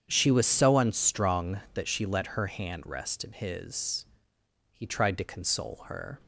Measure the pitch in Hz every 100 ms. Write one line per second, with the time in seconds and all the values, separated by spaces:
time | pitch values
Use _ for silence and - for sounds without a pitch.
0 | _ - 143 123 - - 135 139 117 -
1 | - - 98 90 87 98 - - - -
2 | 101 95 - - 98 - 90 85 - 65
3 | - - - - 98 87 87 - - -
4 | - _ _ _ _ _ _ _ 110 -
5 | 104 95 92 - 92 - - - - 90
6 | - 139